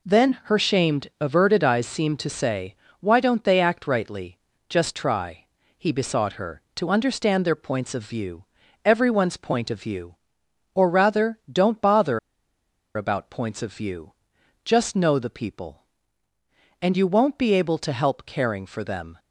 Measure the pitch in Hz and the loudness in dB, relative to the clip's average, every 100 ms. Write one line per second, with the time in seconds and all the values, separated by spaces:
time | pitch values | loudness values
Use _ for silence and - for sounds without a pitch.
0 | - 208 269 254 - 214 - 196 170 143 | 4 4 4 0 0 0 2 2 2 0
1 | - _ 147 165 196 208 147 120 120 - | -4 _ 0 2 4 4 4 2 -2 -4
2 | 156 151 147 - 127 101 92 _ _ _ | -2 -2 -6 -4 -4 -4 -8 _ _ _
3 | 190 240 254 233 - 185 175 175 - 120 | 2 2 2 0 2 4 2 -2 -2 -2
4 | 101 101 90 _ _ _ _ 175 160 - | -2 -10 -12 _ _ _ _ -2 -2 -4
5 | 147 107 87 80 _ _ _ _ 175 135 | -2 -2 -4 -12 _ _ _ _ -4 -2
6 | 123 123 104 - 90 76 _ - 170 208 | -2 -2 -2 -4 -12 -12 _ -8 -2 0
7 | 262 - 220 190 175 151 - 131 123 127 | 0 -2 0 0 0 -2 -4 -6 -4 -8
8 | 104 117 95 85 _ _ _ _ 202 220 | -6 -6 -6 -10 _ _ _ _ 2 2
9 | 247 208 180 - - 123 113 107 113 95 | 2 2 0 -4 -4 -4 -4 -8 -6 -8
10 | 87 85 _ _ _ _ _ - 180 185 | -10 _ _ _ _ _ _ 0 2 4
11 | 202 214 220 226 - 135 208 220 202 214 | 4 2 -2 -4 -6 2 2 2 2 4
12 | 156 113 _ _ _ _ _ _ _ 107 | 2 -2 _ _ _ _ _ _ _ -6
13 | 104 101 - - 113 107 113 - 107 87 | -2 -4 -4 -6 -6 -6 -10 -8 -8 -8
14 | 80 _ _ _ _ _ - 226 - 196 | -12 _ _ _ _ _ 0 0 2 0
15 | 170 143 117 - 107 - 85 71 _ _ | 2 2 -2 -6 -8 -8 -14 -14 _ _
16 | _ _ _ _ _ _ _ _ 180 185 | _ _ _ _ _ _ _ _ -2 2
17 | 190 208 285 - 240 190 170 160 - 120 | 2 4 2 0 2 2 2 -2 -4 0
18 | 143 - - - 120 101 95 - 107 92 | -2 -2 -8 -4 -2 -4 -8 -10 -8 -8
19 | 82 85 _ | -10 -18 _